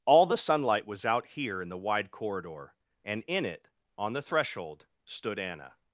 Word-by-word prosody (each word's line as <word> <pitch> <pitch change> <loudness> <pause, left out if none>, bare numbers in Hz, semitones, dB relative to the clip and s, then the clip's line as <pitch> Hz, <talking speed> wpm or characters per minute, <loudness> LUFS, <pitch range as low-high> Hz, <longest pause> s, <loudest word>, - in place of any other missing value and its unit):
All 170 +3 +11
the 235 +5 +2
sunlight 140 - +3
was 100 -2 -8
out 115 +2 +2
here 105 -10 -4
in 90 - -8
the 90 - -8
wide 100 +1 0
corridor, 95 -6 -7 0.3
and 105 +2 -4
in 190 +3 +1
it, - - -7 0.3
on 105 +2 -2
the 145 - -2
threshold, 140 - -2 0.2
stood - - -6
Anna. 85 -8 -6
105 Hz, 180 wpm, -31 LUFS, 95-140 Hz, 0.3 s, All